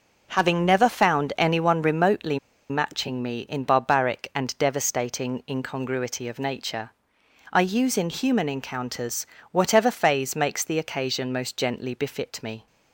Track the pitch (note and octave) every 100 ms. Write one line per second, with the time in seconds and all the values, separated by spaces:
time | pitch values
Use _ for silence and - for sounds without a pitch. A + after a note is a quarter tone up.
0 | _ _ _ F#3+ F3 E3+ F3 F#3+ A#3+ -
1 | F#3+ D3+ C#3+ - E3 E3 E3 E3 D#3 D#3
2 | F3+ G#3 D#3+ C#3 _ _ - C#3+ D3 -
3 | C#3 B2+ B2 A#2+ - C#3+ C3 C3 B2 C#3
4 | B2+ - - C#3+ B2+ - C#3+ C3 - B2+
5 | B2 - B2+ B2+ - C3+ C3 C3+ B2+ C3
6 | B2 - A#2+ A#2 C#3 C3 - A2+ A2 _
7 | _ _ _ _ - F#3 F#3 A3 C4 A#3+
8 | E3+ - C4 A#3+ D3+ C3+ - C3 B2 -
9 | A#2+ - - - - F3+ F3+ A3 A#3 -
10 | D#3+ C#3 C3 D#3 D3 - - D#3+ D#3 C#3
11 | C3 - B2+ B2+ B2 - B2+ A#2+ B2+ B2
12 | C#3 - - - A2+ A2 _ _ _